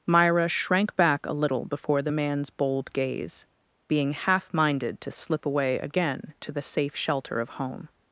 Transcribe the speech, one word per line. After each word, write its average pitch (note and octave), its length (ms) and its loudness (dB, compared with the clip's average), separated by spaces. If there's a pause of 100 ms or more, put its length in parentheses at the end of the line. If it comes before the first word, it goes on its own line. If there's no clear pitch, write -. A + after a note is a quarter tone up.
Myra E3+ 420 4
shrank F#3+ 480 0
back D#3 300 4
a - 80 -2
little D3 320 0
before C#3+ 360 0
the D3 100 -2
man's D3 400 -2
bold C3+ 420 -2
gaze, - 540 -4 (420)
being D3 240 2
half F#3 420 0
minded C#3+ 460 2
to - 120 -8
slip - 320 -4
away C#3 360 0
again D3 600 -2
to - 120 -10
the D3 100 -4
safe - 340 -2
shelter - 440 -2
of A#2 100 -4
home. C3 380 -6 (240)